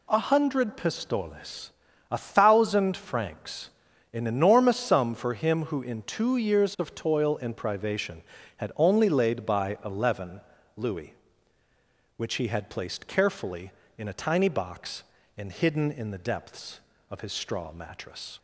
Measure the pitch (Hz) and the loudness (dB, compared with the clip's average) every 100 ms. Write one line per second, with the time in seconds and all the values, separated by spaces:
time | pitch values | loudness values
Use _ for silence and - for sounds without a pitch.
0 | - 220 - 285 285 269 226 - 170 - | 2 0 4 4 4 2 0 0 -2 -2
1 | - 110 82 76 - - - _ _ _ | -4 -4 -4 -12 -14 -14 -16 _ _ _
2 | _ 120 - - 208 220 214 202 190 185 | _ -8 0 6 8 8 6 2 2 -2
3 | - 123 95 80 - - - _ _ _ | -4 -4 -4 -8 -14 -14 -14 _ _ _
4 | _ 117 117 120 170 240 254 226 - 160 | _ -4 -2 4 6 8 6 2 4 4
5 | 120 113 123 107 160 160 156 143 120 113 | 4 0 -4 0 0 0 -2 -4 -4 -8
6 | - - 240 254 214 208 196 - 160 - | -8 -2 0 0 2 2 2 0 -8 -4
7 | 160 151 151 151 120 110 113 101 104 104 | 0 2 2 0 -4 -4 -4 -2 -2 -4
8 | - 85 - - - _ 104 - 165 214 | -6 -12 -18 -20 -20 _ -8 2 4 6
9 | 214 143 113 117 104 104 98 104 104 98 | 4 4 2 2 0 0 0 -4 -6 0
10 | 120 101 90 95 - _ _ - 120 90 | 0 0 -6 -12 -20 _ _ -6 -4 -4
11 | 76 _ _ _ _ _ _ _ _ _ | -10 _ _ _ _ _ _ _ _ _
12 | _ - 113 - 120 107 101 - 90 - | _ -8 -6 -2 -2 -2 -4 -6 -6 -8
13 | - - 196 - 101 87 95 _ _ - | -2 2 2 0 -8 -8 -12 _ _ -10
14 | 104 - - 175 190 120 90 80 - - | -8 -4 0 2 2 0 -6 -10 -12 -14
15 | - _ _ - 98 - 165 151 147 147 | -16 _ _ -12 -12 0 0 2 -2 -2
16 | 110 95 95 95 - - - - _ _ | -8 -6 -4 -4 -6 -18 -18 -18 _ _
17 | _ 98 104 - - 101 80 82 82 95 | _ -12 -10 -10 -6 -6 -6 -12 -14 -14
18 | - - - - | -16 -14 -16 -16